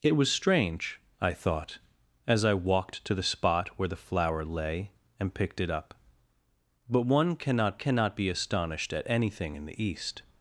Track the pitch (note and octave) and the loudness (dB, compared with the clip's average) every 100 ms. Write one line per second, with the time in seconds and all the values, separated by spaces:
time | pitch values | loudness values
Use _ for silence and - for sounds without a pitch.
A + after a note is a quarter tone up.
0 | D3+ D3+ C3+ - F#3+ F3+ F#2 E2 - - | 4 4 2 2 2 4 2 -2 -8 -12
1 | _ _ F#2 E2+ F#2+ D#2+ D2+ - _ _ | _ _ -2 0 0 -2 -4 -16 _ _
2 | _ _ - A2+ G#2+ G2 F#2 F#2+ - - | _ _ 0 2 4 2 2 2 0 -14
3 | - F#2+ - - F#2 E2+ F2 - F#2 F2 | -4 -2 -2 0 2 2 -2 -4 -4 -4
4 | - F#2 E2 D#2+ D#2 E2 D#2 E2 G2+ _ | -4 0 0 -2 -4 -4 -2 -4 -6 _
5 | _ _ G2 - F#2+ - F2 D#2 - - | _ _ -6 -2 -4 -2 -4 -4 -6 -20
6 | - _ _ _ _ _ _ _ - B2 | -20 _ _ _ _ _ _ _ 0 0
7 | A#2+ C#3 E3+ E3+ C#3 A#2+ G#2 - C#3+ B2 | 4 4 2 0 0 2 2 0 0 2
8 | G#2+ - F#2+ F2 - G2 E2 D#2 - D#2 | 0 0 -2 -2 -2 -2 -2 -4 -4 -6
9 | - A#2 A2+ - E2 D2 D2+ - G#2+ D#2 | -2 0 0 -2 -6 -6 -10 -6 -6 -4
10 | - - - _ | -10 -12 -20 _